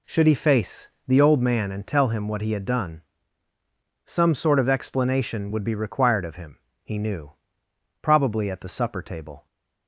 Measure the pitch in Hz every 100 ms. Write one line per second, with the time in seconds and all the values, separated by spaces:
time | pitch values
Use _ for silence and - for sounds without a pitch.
0 | _ - 156 143 156 131 95 - - _
1 | - 131 147 147 123 117 101 98 - 147
2 | 131 113 104 107 110 104 98 123 90 80
3 | _ _ _ _ _ _ _ _ _ _
4 | - - 170 147 160 143 127 135 - 131
5 | 127 131 123 110 101 107 101 107 107 -
6 | 127 107 87 82 80 - _ _ - 107
7 | 107 90 71 _ _ _ _ _ _ _
8 | - 151 135 107 104 92 - - 117 95
9 | - 85 76 73 _ _ _ _